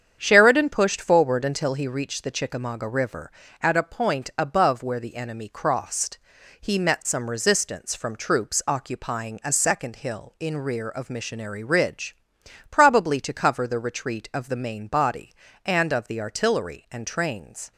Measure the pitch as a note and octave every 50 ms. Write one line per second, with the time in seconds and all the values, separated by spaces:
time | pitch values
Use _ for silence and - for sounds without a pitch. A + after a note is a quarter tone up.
0 | _ _ _ _ - - G#3+ G3+ G#3 A#3 B3 D4+ D4+ C#4 - - G3 G3 - -
1 | - - F3 E3+ D#3 C3 B2+ B2+ B2+ C#3 C#3+ - - C3+ C3+ C#3+ C#3+ C3 B2 C#3
2 | C#3 - - - - C3+ - - C#3+ B2+ - B2 B2+ A#2+ A#2 A2 A2+ A2 A#2+ C3+
3 | C3 A2+ - E2 - - _ - - - - _ - E3 E3 E3 D#3+ _ - -
4 | A#3+ G#3+ D#3 C3+ B2+ - _ - B2+ C#3 - F#3+ F#3 D3+ B2+ A#2+ C3 B2 B2 A#2+
5 | A2+ A#2 - A#2+ B2 A#2+ A2+ A2+ A2 G#2 - - - D#3 C3 A2+ - - - -
6 | - - - _ _ _ _ - - - - _ - - G3+ F#3+ F#3 E3+ D3+ -
7 | - - - C3 A#2+ A#2 A#2+ A2+ - G#3 G3+ - - - G#2 F2 _ - - -
8 | - A#2+ A2 - - - F3 B2+ G2+ - - - - - D3 B2+ _ - B2+ -
9 | - - B2 A2+ A2+ A2 A2 - - C#3+ C#3 - - E3 D3+ - - B2 A2 -
10 | - C3 A2 G2 - - _ _ E3 D#3+ D#3 D3 C3+ C#3 B2 A#2 A2 A2 - C3+
11 | B2+ - B2+ A#2 - - B2 A2+ A2+ G#2 G#2 G#2 A2 A#2+ D#3+ F3+ C#3+ F#2 D2 -
12 | - - _ _ _ _ _ _ _ - - - - - - - D4 C#4+ A#3+ A3+
13 | E3+ D#3+ C#3+ C3 - - C#3 - - D3+ C3 - B2+ A#2 B2 A#2 A2+ A#2+ - -
14 | - C3 A#2 A2 - - - C#3 B2+ - C3 A#2+ B2+ A#2 A2 G#2+ G#2+ G#2+ - D3
15 | D3 B2 - - - _ _ _ - - - _ _ - F#3 E3+ E3 D#3+ C#3+ A#2+
16 | - - A#2 A2+ G#2 G#2+ _ - - A3+ A3+ D3 G2 F2 D2 - _ _ - A#2+
17 | A2+ - - - E3+ D#3+ A#2 G2 D2+ B1+ - - - - _